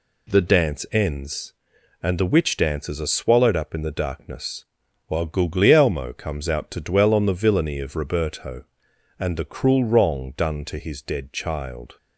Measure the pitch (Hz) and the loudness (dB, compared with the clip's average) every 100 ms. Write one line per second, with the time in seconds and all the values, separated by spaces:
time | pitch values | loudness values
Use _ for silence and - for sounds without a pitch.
0 | _ _ - 98 87 95 80 71 - 110 | _ _ 2 2 4 4 4 -4 -4 0
1 | 95 71 69 - - _ _ _ _ _ | 0 -2 -8 -12 -14 _ _ _ _ _
2 | 87 90 92 156 - - 82 73 - 76 | -4 0 2 2 2 -2 0 -2 -6 -6
3 | 76 - - 120 123 87 76 80 78 76 | -4 -2 2 4 4 2 -4 -4 -4 -4
4 | 73 67 - 69 - - _ _ _ _ | -4 -6 -12 -12 -12 -14 _ _ _ _
5 | _ 82 82 95 87 90 104 156 135 78 | _ -4 -2 0 0 4 6 6 6 2
6 | 64 - - 73 76 78 - - 80 95 | -6 -8 -8 -6 -2 -4 -4 -10 0 2
7 | 107 107 101 90 110 98 78 71 69 82 | 4 4 2 2 2 2 0 -4 -6 -6
8 | 71 87 80 - 69 64 - _ _ _ | -2 -2 -2 -6 -12 -12 -16 _ _ _
9 | _ _ 95 85 82 - 135 131 117 117 | _ _ -4 -4 -6 0 2 2 4 4
10 | 92 69 65 - 82 76 73 76 80 69 | 4 0 -8 -4 -2 -2 -8 -8 -8 -10
11 | - 73 69 - - 78 65 60 60 - | -6 -6 -6 -8 -6 -6 -6 -10 -16 -20
12 | _ | _